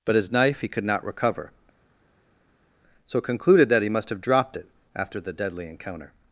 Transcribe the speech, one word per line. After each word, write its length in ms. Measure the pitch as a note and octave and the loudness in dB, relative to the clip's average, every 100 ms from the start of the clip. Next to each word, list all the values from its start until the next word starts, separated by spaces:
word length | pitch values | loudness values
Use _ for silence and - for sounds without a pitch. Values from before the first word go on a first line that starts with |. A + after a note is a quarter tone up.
But 100 | - | 2
his 160 | A2 F#2 | 2 2
knife 300 | B2 C3+ C#3+ | 2 2 0
he 60 | A2 | -6
could 160 | - | -4
not 200 | G#2 G2+ | -2 -2
recover, 480 | G#2 - A#2+ - D2+ _ _ _ _ _ _ _ _ _ _ _ _ _ _ _ | -4 -2 -2 -2 -12 _ _ _ _ _ _ _ _ _ _ _ _ _ _ _
so 180 | - B2+ | -6 -4
concluded 480 | - A#2+ F3 F#3 B2 | -2 -2 6 6 8
that 120 | A#2 | 4
he 80 | G#2 | 2
must 200 | A2 - | -2 -4
have 120 | G2+ | -8
dropped 360 | A#2+ C3 C3 | 0 0 0
it 120 | - - _ _ | -10 -14 _ _
after 240 | G2 F#2+ G#2 | -10 -8 -8
the 140 | F#2 | -10
deadly 340 | E2 G2 F2 E2 | -6 -6 -6 -12
encounter. 460 | D#2+ - E2+ C#2+ _ _ | -12 -12 -12 -16 _ _